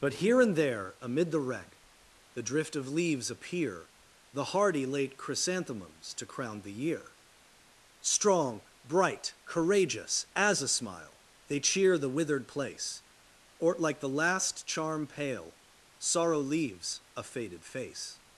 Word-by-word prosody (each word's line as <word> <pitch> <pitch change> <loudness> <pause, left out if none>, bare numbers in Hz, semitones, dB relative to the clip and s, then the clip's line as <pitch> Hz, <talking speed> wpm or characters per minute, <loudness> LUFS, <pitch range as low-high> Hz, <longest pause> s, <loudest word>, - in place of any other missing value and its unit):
But 140 0 0
here 235 +9 +6
and 225 -7 +6
there 120 -12 0
amid 130 +8 0
the 160 0 +1
wreck, 125 - -6 0.6
The 120 - -6
drift 155 +7 -1
of 135 -3 -4
leaves, 150 -5 0
appear 170 +8 -5 0.4
The 140 0 -2
hardy 185 -8 +2
late 135 0 -2
chrysanthemums 120 - -3
To - - -6
crown 105 -1 -8
the 100 - -12
year. 165 - -5 0.8
Strong, 155 - +4 0.2
bright, 170 +4 +1
courageous, 180 +2 +2
as 200 -4 +5
a 135 - -2
smile - - -1 0.3
They 145 0 0
cheer 185 +4 +5
the 140 -2 -1
withered 145 -3 0
place; - - -5 0.6
or 170 +2 +3
Like 160 -4 0
the 140 - -4
last 180 +7 +2
charm 155 -1 -2
pale 130 - -7 0.4
Sorrow 170 -2 +3
leaves 140 - -2 0.2
A - - -7
faded 90 -9 -9
face. - - -9
150 Hz, 135 wpm, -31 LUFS, 130-170 Hz, 0.8 s, here